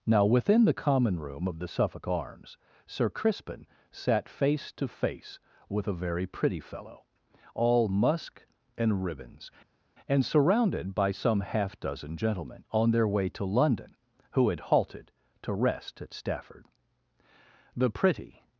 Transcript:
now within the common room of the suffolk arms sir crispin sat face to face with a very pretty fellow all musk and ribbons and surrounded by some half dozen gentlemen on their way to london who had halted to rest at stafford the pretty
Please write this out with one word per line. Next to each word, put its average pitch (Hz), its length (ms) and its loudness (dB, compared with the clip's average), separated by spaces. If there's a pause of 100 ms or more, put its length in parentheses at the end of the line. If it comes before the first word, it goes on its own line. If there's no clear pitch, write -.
now 107 200 6
within 160 400 4
the 156 80 4
common 123 460 2
room 73 280 -6
of 85 120 -4
the 87 80 -6
suffolk - 400 -2
arms 85 500 -6 (300)
sir 113 220 -2
crispin - 580 -4 (240)
sat 110 360 -2
face 147 460 -2
to 135 140 -4
face - 520 -6 (300)
with 101 180 -2
a 101 60 -2
very 87 320 -2
pretty 135 340 -2
fellow 107 440 -14 (500)
all 120 340 2
musk 113 580 0 (320)
and 107 260 0
ribbons 67 480 -8 (580)
and 139 160 2
surrounded 147 680 2
by 101 200 2
some 107 280 0
half 98 380 -2
dozen 71 380 -6
gentlemen 95 560 -4
on 113 180 4
their 113 160 2
way 98 220 0
to - 160 -6
london 117 500 0 (380)
who 127 160 4
had 85 120 -2
halted - 520 -2 (300)
to 107 100 -4
rest 101 500 -2
at - 140 -12
stafford - 500 -8 (1120)
the 123 140 2
pretty - 560 -2 (140)